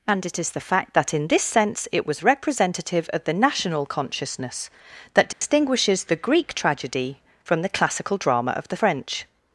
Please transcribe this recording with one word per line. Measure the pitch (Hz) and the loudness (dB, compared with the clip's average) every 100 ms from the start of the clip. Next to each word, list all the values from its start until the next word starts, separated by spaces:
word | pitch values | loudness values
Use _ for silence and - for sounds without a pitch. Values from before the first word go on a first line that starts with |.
| - | 0
And | 196 | 0
it | 180 - | -2 -4
is | 165 | -4
the | - - | -6 0
fact | 185 - | 0 4
that | 165 - | 2 2
in | 151 151 | -2 2
this | 302 | 2
sense | - 233 208 - - | 4 2 2 -2 -2
it | - 151 | -2 -2
was | 147 | 0
representative | 185 277 - 269 185 175 - 175 160 | 2 2 0 0 0 0 -2 -2 0
of | 160 | -4
the | - | 0
national | 170 269 - 185 151 | 2 2 2 -2 -2
consciousness, | 143 - 131 - 135 - 123 - - _ - - - | -2 -4 -4 -6 -8 -8 -8 -8 -12 _ -20 -20 0
that | - - | 2 2
distinguishes | - - 294 277 254 - 190 | -4 0 2 4 2 2 0
the | - | 0
Greek | 160 - 330 - | -2 2 0 0
tragedy | - 170 143 131 135 127 139 _ _ | -2 0 0 -4 -4 -6 -8 _ _
from | - 165 | -2 0
the | 185 | 0
classical | - 160 - - 196 | 0 0 0 -4 -2
drama | 151 120 123 | 2 2 0
of | - - | -4 -6
the | |
French. | 180 214 143 - - - _ _ | 0 2 0 -4 -10 -10 _ _